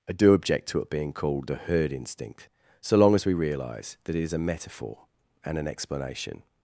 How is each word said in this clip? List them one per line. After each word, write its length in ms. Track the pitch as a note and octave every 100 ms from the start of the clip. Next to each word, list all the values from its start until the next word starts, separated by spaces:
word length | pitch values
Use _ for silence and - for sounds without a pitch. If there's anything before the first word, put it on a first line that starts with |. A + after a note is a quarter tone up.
| -
I 40 |
do 200 | F2+ G2+
object 340 | G2 - D2 -
to 120 | D#2+
it 80 | -
being 240 | D2+ D2
called 340 | - D2+ C#2+ C2+
'the 100 | C#2
herd 360 | - E2+ D#2
instinct,' 560 | C2+ A#1 - A#1 - - _ _ _
so 140 | - G#2
long 180 | G2+
as 120 | G#2 G2
we 80 |
realise 640 | F2 D#2 C#2+ B1 A1+ - -
that 120 | - E2
it 60 |
is 120 | E2
a 40 | E2
metaphor 680 | E2+ E2 - - A1+ - _ _ _ _
and 140 | - D#2+
an 100 | D2+
explanation. 760 | - - C#2 C2+ C2 - G1+ _ _